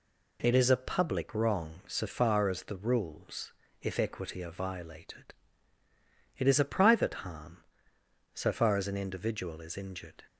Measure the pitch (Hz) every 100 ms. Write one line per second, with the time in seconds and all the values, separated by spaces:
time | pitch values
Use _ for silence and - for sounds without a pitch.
0 | _ _ _ _ 120 127 123 131 - -
1 | 165 92 - 110 113 95 80 82 - -
2 | 110 - 120 107 101 92 - 95 107 123
3 | 85 76 - - - _ _ _ 117 -
4 | 110 - 95 92 85 82 95 92 82 80
5 | - - - - _ _ _ _ _ _
6 | _ _ _ - 131 135 139 - 202 233
7 | 95 - 92 80 78 87 _ _ _ _
8 | _ _ _ - 113 - 113 101 95 98
9 | 98 92 107 110 90 80 82 - 95 92
10 | 80 - -